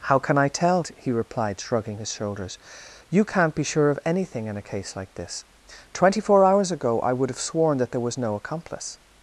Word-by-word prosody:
"'How 135 - +5
can 150 +3 0
I 140 0 +5
tell?' 175 +3 +2
he 130 - -4
replied, 110 -4 -3
shrugging 110 -2 -4
his 110 -1 -7
shoulders. 100 -3 -7 0.5
'You 205 +6 +4
can't 170 -7 +2
be 150 - -3
sure 150 0 +3
of 140 - -2
anything 165 -10 -2
in 105 -1 -7
a 100 - -9
case 100 -2 -9
like 95 -1 -11
this. 85 - -9 0.5
Twenty 195 +4 +4
four 200 -1 +6
hours 190 0 +5
ago 125 -9 -1
I 125 - +1
would 130 +1 0
have 130 - -8
sworn 160 -4 +1
that 125 -1 -1
there 125 - -3
was 120 +1 -3
no 115 -5 -2
accomplice! 155 +10 -9
135 Hz, 215 wpm, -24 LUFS, 110-165 Hz, 0.5 s, four